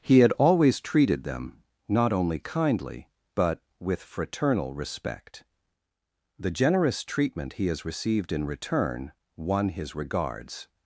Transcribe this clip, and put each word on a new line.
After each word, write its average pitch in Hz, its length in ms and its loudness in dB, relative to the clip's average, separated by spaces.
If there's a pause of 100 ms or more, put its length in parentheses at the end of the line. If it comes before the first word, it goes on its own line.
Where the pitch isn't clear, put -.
He 131 180 6
had 117 140 8
always 156 460 4
treated 98 440 2
them 64 400 -8 (240)
not 117 240 2
only 87 280 0
kindly, 85 680 -2 (260)
but 85 240 0 (200)
with 90 220 -2
fraternal 82 720 -4
respect. - 680 -10 (960)
The 95 120 -4
generous 147 520 2
treatment 104 500 -4
he 95 140 -2
has 82 180 -4
received 101 460 -2
in 76 140 -2
return 73 680 -4 (260)
won 95 320 0
his 82 240 -8
regards. 71 760 -6 (180)